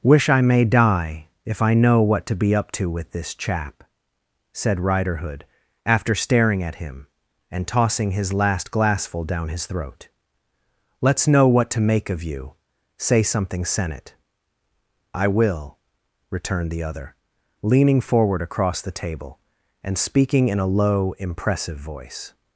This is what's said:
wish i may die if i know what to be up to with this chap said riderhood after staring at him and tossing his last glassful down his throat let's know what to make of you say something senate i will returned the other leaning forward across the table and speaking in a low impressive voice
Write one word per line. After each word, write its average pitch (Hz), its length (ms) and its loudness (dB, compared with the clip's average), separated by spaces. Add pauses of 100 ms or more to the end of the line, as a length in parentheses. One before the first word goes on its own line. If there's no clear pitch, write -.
wish 143 260 6
i 131 120 4
may 123 240 4
die 92 640 2 (160)
if 110 160 -6
i 113 140 2
know 117 260 6
what 107 240 0
to 113 100 -4
be 101 200 2
up 104 160 -4
to 92 180 -4
with 82 220 -8
this - 240 -10
chap 80 480 -8 (720)
said 101 260 -2
riderhood 87 640 -2 (420)
after 113 300 0
staring 110 480 0
at 82 120 -6
him 71 320 -12 (440)
and 90 160 -4
tossing 113 440 0
his 95 200 -2
last 98 400 0
glassful 104 540 -2
down 82 240 -4
his 85 180 -6
throat 78 440 -10 (920)
let's 135 260 2
know 139 220 6
what 120 220 4
to 117 100 -2
make 107 300 2
of 85 120 -4
you 67 300 -8 (460)
say 113 240 2
something 95 420 -2
senate - 500 -6 (1000)
i 98 140 0
will 98 500 0 (500)
returned 87 420 -4
the 82 120 -6
other 76 340 -10 (460)
leaning 135 400 4
forward 101 400 2
across 90 400 -4
the 92 160 -10
table 73 420 -10 (420)
and 98 140 -4
speaking 135 520 0
in 101 120 -2
a 95 120 0
low 101 460 0
impressive 87 600 -6
voice 71 560 -14 (220)